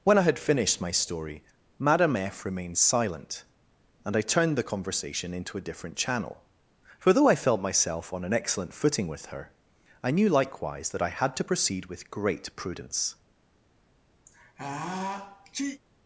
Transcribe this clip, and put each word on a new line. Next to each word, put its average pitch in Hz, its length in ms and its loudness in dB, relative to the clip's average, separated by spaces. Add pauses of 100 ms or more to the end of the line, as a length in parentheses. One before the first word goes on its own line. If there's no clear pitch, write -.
When 208 140 8
I 190 60 6
had 160 160 4
finished 131 420 2
my 87 80 -2
story, 80 540 -4 (340)
Madame 156 380 4
F 98 280 -4
remained 90 360 -4
silent, 104 680 0 (580)
and 107 140 0
I 110 40 4
turned 165 360 2
the - 140 -4
conversation 92 600 -4
into 90 280 -8
a 87 80 -8
different 82 280 -10
channel, 117 500 -4 (520)
for 185 160 6
though 277 160 8
I 170 140 4
felt 113 180 4
myself 87 500 0
on 90 140 -4
an 92 80 0
excellent 101 400 -2
footing 123 340 0
with 76 200 -8
her, - 260 -12 (480)
I 123 80 0
knew 196 200 4
likewise 78 600 0
that - 140 0
I 85 60 2
had 135 280 -2
to - 140 -4
proceed 92 380 -2
with - 240 -14
great 101 440 -2
prudence. - 600 -6 (3000)